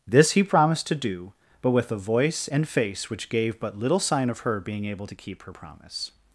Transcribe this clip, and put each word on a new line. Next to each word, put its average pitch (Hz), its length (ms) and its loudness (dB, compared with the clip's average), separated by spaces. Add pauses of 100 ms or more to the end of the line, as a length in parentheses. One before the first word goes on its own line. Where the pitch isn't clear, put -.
This 151 240 8
he 202 120 6
promised 160 440 4
to 165 80 0
do, 98 360 -6 (300)
but 127 100 2
with 123 200 2
a 113 40 -2
voice 113 520 0
and 151 220 -2
face 104 420 -2
which - 200 -8
gave 113 300 0
but 104 200 -8
little 135 200 2
sign 135 300 0
of 113 100 -6
her 110 200 -2
being 104 260 -6
able 101 220 -8
to 98 100 -14
keep - 280 -14
her 95 80 -16
promise. - 640 -14 (240)